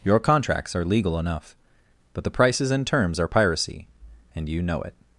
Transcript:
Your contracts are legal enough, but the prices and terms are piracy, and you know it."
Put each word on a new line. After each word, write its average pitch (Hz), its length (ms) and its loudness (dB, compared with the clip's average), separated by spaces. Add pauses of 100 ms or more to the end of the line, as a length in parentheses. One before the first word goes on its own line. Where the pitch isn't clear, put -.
Your 104 160 4
contracts - 560 0
are 87 100 -2
legal 90 340 0
enough, 82 360 -6 (580)
but - 100 -8
the - 80 -2
prices 131 400 2
and 135 160 -2
terms 87 340 0
are 82 80 0
piracy, - 600 0 (460)
and 78 140 -6
you 82 140 -2
know 85 200 -2
it." - 120 -12 (240)